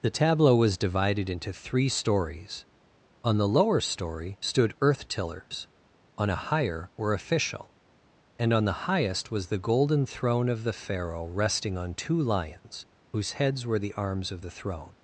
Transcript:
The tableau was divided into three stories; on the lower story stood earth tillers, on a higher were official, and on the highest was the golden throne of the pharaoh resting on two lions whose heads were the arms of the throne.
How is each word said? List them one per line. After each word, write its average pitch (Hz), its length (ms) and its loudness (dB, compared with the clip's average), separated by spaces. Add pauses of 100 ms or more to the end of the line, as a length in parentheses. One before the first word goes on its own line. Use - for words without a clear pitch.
The 117 60 2
tableau 151 460 6
was 113 240 4
divided 98 500 0
into 92 240 -6
three 127 340 -2
stories; 87 760 -2 (580)
on 110 140 4
the 104 100 4
lower 160 320 4
story 85 640 -6
stood 113 400 2
earth 139 260 2
tillers, - 600 -8 (500)
on 104 100 2
a 95 80 2
higher 90 640 -2
were 107 160 0
official, - 640 -2 (640)
and 117 120 4
on 110 140 4
the - 240 -2
highest 131 400 -2
was 104 200 -4
the 104 100 -2
golden 135 480 2
throne 120 420 0
of 113 140 -2
the 113 100 0
pharaoh 85 520 -6
resting 95 520 -2
on 87 160 -4
two 165 260 -2
lions 98 680 -2 (260)
whose 107 200 -2
heads 135 340 -2
were 113 100 0
the 101 160 -4
arms 95 380 -2
of 92 100 -10
the 90 100 -10
throne. 85 540 -8